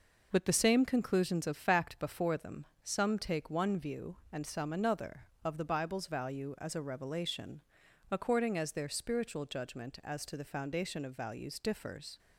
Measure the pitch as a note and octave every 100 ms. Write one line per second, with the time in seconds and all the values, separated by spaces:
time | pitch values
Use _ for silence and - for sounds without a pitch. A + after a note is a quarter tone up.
0 | _ _ _ F#3+ - F3 A3 A#3+ C4 B3
1 | - F#3 F3+ F3 D#3+ D3 - F3 E3 -
2 | D3 - E3+ D#3 - - D3 _ - -
3 | G3+ G#3+ - D#3+ - D#3 G3 G3 C#3+ C3
4 | - F3+ - D#3+ D3+ - D3+ E3 A3+ G3+
5 | - - - _ D#3+ D#3 D#3 D#3 E3+ F#3+
6 | - D3 B2+ C#3 C#3 - D#3+ E3 C#3 C3
7 | C3+ E3 F3 - G2+ C#3+ _ _ - -
8 | - F#3+ - A#3 A#3 F3+ D#3 - C#3+ -
9 | - A#3 A3+ D#3 C#3+ C3+ B2 C3 A#2+ -
10 | - D3 - C#3+ D3 D3 C#3 E3 F#3 E3
11 | C3+ C3 A2+ A#2 C3 - A3 G#3 - F2+
12 | - - _